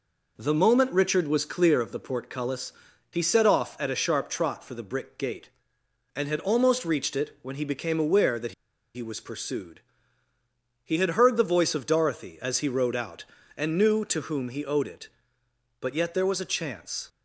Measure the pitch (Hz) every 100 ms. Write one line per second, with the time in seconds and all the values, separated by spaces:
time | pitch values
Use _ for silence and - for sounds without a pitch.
0 | _ _ _ - 123 156 196 247 254 180
1 | 190 185 151 147 - - 175 139 113 117
2 | - 127 117 131 123 131 - - - _
3 | _ 170 165 226 214 160 120 - 139 127
4 | - 147 135 - 156 120 - 120 98 131
5 | - - 131 92 - _ _ _ _ _
6 | _ - 143 151 190 240 254 247 170 151
7 | - 135 151 - 131 135 147 135 165 160
8 | 151 196 160 117 113 - _ _ _ 123
9 | 113 110 - 113 - 123 87 80 _ _
10 | _ _ _ _ _ _ _ _ _ 165
11 | 185 165 247 220 185 175 165 151 120 160
12 | 156 120 98 82 127 127 147 127 123 120
13 | 107 85 - - _ - 156 165 214 214
14 | 208 160 139 151 123 135 143 147 113 85
15 | - _ _ _ _ _ _ _ 135 143
16 | 170 185 190 185 185 - 156 95 - -
17 | - _